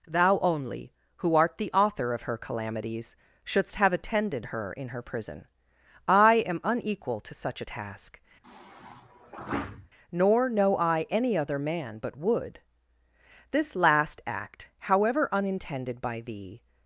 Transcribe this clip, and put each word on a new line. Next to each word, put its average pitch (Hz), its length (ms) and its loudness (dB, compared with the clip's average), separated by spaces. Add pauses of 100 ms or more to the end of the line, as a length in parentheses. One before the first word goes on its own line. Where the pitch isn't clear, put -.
Thou 175 320 4
only, 123 540 -2 (240)
who 165 180 2
art 160 240 4
the 214 140 -4
author 190 400 2
of 120 100 -4
her 117 140 -4
calamities, 113 760 -6 (280)
shouldst - 320 0
have 196 180 4
attended 185 520 -2
her 104 280 -6
in 127 160 -10
her 120 120 -8
prison. 104 460 -8 (600)
I 214 400 6
am 170 160 -2
unequal 208 560 -4
to - 140 -14
such - 280 -6
a 117 60 -6
task: - 560 -10 (1900)
nor 208 380 4
know 196 300 2
I 165 320 2
any 226 260 2
other 143 220 0
man 143 400 -4
but 113 180 -6
would. 180 440 -2 (920)
This 302 240 0
last 151 500 4
act, - 440 -10 (100)
however 220 520 2
unintended 151 680 -4
by 117 220 -6
thee 104 400 -12 (240)